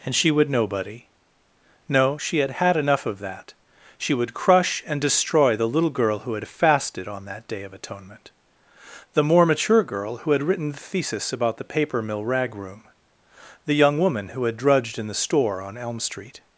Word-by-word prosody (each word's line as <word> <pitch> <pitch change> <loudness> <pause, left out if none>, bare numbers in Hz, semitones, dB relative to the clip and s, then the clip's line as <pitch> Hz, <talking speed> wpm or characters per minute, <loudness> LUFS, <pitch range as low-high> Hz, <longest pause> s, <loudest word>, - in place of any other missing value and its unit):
And 130 - -3
she 160 - +5
would 150 0 +3
nobody. 110 -2 -3 0.8
No, 135 +1 +3
she 150 +3 -2
had 135 -2 0
had 180 +4 +2
enough 140 -2 +1
of 100 - -5
that. 95 -2 -11 0.4
She - - -1
would 120 0 -2
crush 185 -1 +3
and 150 -2 -3
destroy 145 -3 +3
the 115 0 0
little 160 +7 +1
girl 110 -7 0
who 115 +1 -6
had 105 - -7
fasted 145 - +1
on 100 -1 -10
that 105 +3 -13
Day 100 - -7
of 95 -1 -14
Atonement; 100 +1 -15 0.8
the 150 - +3
more 170 +3 +6
mature 190 +8 +4
girl 105 - -7
who 155 - -3
had 140 -1 +2
written 160 -3 -1
the 145 - -13
thesis 180 -6 -4
about 115 -3 -1
the - - -10
paper 150 -6 -2
mill 105 -1 -6
rag 125 -1 -2
room; 100 +1 -13 0.8
the 150 - +1
young 145 0 +5
woman 135 - 0
who 125 +3 -5
had 115 -1 -1
drudged 130 -2 +2
in 110 - -6
the 105 -3 -4
store 95 -2 0
on 100 +4 -12
Elm 120 -1 -8
Street. - - -6
125 Hz, 195 wpm, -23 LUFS, 105-150 Hz, 0.8 s, more